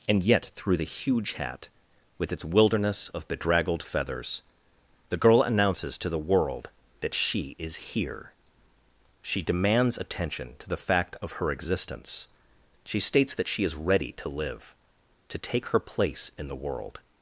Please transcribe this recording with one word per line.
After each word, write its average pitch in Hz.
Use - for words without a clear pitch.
And 104
yet 104
through -
the 80
huge 117
hat, 64
with 82
its 82
wilderness 104
of -
bedraggled 85
feathers, 67
the -
girl 113
announces 101
to 90
the 82
world 78
that 73
she 71
is 80
here. -
She -
demands 104
attention -
to -
the 90
fact -
of 104
her 82
existence, 69
she -
states -
that -
she -
is 78
ready 78
to -
live, 69
to -
take -
her 113
place -
in 73
the 67
world. 64